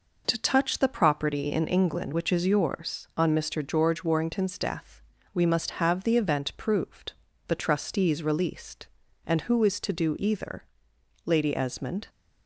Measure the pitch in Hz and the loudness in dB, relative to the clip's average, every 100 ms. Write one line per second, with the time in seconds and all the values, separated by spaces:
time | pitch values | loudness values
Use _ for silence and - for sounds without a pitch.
0 | _ _ - - - 262 277 - 262 - | _ _ -6 -4 2 2 2 0 -2 4
1 | 160 147 151 147 143 156 156 185 185 - | 2 4 -2 -2 -2 0 2 2 2 0
2 | - 160 - 175 180 208 156 - - - | -2 -2 0 0 2 2 2 -4 -8 -12
3 | - - 165 156 151 156 143 160 160 165 | -10 0 2 2 0 -6 -2 2 2 2
4 | 165 156 160 - 190 - - - - - | 0 0 0 -2 -4 -2 -4 -4 -10 -20
5 | - _ _ 180 170 165 - - 170 180 | -20 _ _ 2 2 2 -2 -2 0 0
6 | 226 233 185 143 143 - - 208 - - | 2 2 2 -2 -2 -6 -2 0 -2 -10
7 | - - _ _ - 165 - 147 - - | -16 -16 _ _ -6 -4 0 -2 -2 0
8 | 185 151 156 151 180 - - - - _ | 0 0 -2 0 -2 -4 -16 -18 -20 _
9 | _ _ - 165 - 240 214 - - 170 | _ _ -2 -2 2 2 2 2 -6 0
10 | 160 - 208 214 - - _ _ _ _ | 0 0 -2 -2 -6 -10 _ _ _ _
11 | _ _ - 160 147 - 131 - 131 180 | _ _ 0 2 2 0 -2 -4 -6 -6
12 | - _ _ _ | -8 _ _ _